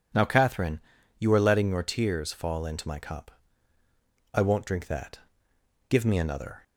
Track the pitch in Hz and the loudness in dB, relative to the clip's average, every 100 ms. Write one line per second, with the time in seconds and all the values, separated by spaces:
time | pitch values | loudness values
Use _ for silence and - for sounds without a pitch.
0 | _ 110 107 131 131 - 87 78 _ _ | _ -2 2 4 2 0 -6 -6 _ _
1 | _ _ 110 107 104 104 101 90 87 - | _ _ 2 4 6 4 2 -2 -4 -2
2 | 110 85 76 - 85 80 80 78 - 73 | -2 -2 -6 -6 -6 -4 -6 -8 -8 -10
3 | - 76 - _ _ _ _ _ _ _ | -10 -12 -14 _ _ _ _ _ _ _
4 | _ _ _ - 98 104 - 92 - 73 | _ _ _ 0 2 2 0 -4 -2 -6
5 | - - _ _ _ _ _ _ _ 127 | -6 -18 _ _ _ _ _ _ _ 2
6 | 113 95 80 69 64 - _ | 2 2 0 -4 -10 -14 _